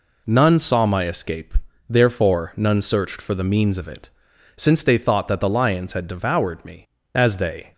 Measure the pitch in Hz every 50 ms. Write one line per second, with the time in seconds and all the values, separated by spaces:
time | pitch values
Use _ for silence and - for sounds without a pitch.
0 | _ _ _ _ _ 113 110 123 143 160 170 160 - - 127 117 113 104 101 95
1 | 90 85 85 - - - 80 82 80 _ - - - - _ _ _ - 113 120
2 | 120 123 117 - 110 98 92 85 82 80 - - 107 107 104 101 98 - - 104
3 | 95 - - - - - 104 92 92 95 104 107 107 104 98 92 80 78 67 -
4 | - - _ _ _ _ _ _ _ _ _ - - 151 156 160 - - 123 113
5 | - - 107 101 90 - 101 87 104 98 101 120 131 113 95 90 90 87 - 95
6 | 87 85 90 87 - 120 156 175 113 90 82 - _ - 85 85 _ _ _ _
7 | _ _ _ 127 127 117 101 92 95 82 80 80 - - _